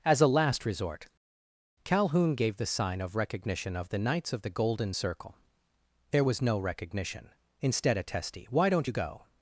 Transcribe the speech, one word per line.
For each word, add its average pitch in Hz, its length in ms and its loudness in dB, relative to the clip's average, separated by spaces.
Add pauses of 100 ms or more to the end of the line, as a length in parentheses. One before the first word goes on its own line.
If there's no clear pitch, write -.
As 151 160 4
a 151 60 10
last 139 400 4
resort 92 400 -4 (760)
Calhoun 175 500 2
gave 113 240 0
the 113 80 -4
sign 95 360 -2
of 92 140 -6
recognition 98 600 -4
of 90 140 -6
the 104 100 -2
Knights 131 340 -2
of 110 80 -6
the - 80 -8
Golden 110 460 -2
Circle. - 420 -6 (760)
There 147 100 4
was 131 180 2
no 120 160 2
recognition; 92 760 -6 (280)
instead 127 380 0
a 90 60 -4
testy, - 440 -8
"Why 160 220 2
don't 170 180 2
you 123 60 -2
go?" 95 360 -6 (160)